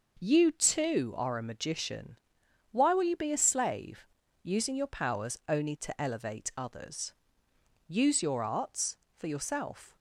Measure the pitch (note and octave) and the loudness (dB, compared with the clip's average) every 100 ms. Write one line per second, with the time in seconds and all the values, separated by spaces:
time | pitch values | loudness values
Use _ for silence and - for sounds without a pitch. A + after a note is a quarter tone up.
0 | _ - F#3 D#4 E4+ - - - D#4+ B3+ | _ -10 4 6 6 4 0 2 2 2
1 | A#2+ - B2+ A#2+ A2+ A2 D#3 D#3+ - A2 | 0 -2 -2 -2 -6 -6 -4 -4 -4 -8
2 | - A#2 _ _ _ _ _ A3+ D4+ F#4 | -12 -20 _ _ _ _ _ 2 4 4
3 | F4 F4 D4+ D4 - B3+ A3+ G#2+ G#2 G2+ | 2 0 -2 2 2 2 -2 -2 -8 -16
4 | - _ _ _ E3+ G3+ A#3 C4+ C#4 - | -20 _ _ _ -2 0 0 -4 -6 -2
5 | C3+ G#2 A2+ - - D3+ D3+ D3 - - | -2 -2 -4 -8 0 0 0 -4 -8 -4
6 | C#3+ A2+ A2+ A2 - - B2+ - - - | -4 -4 -6 -6 -8 -8 -10 -10 -12 -10
7 | - _ _ _ _ _ _ _ - F3 | -10 _ _ _ _ _ _ _ -4 2
8 | C#4+ C#4+ D#3+ B2+ A2 C#3+ C4 - - - | 4 4 2 0 0 -2 -4 -4 -6 -6
9 | _ _ E3 C#3+ - C#4+ - - - _ | _ _ -6 -4 -4 -4 -4 -10 -18 _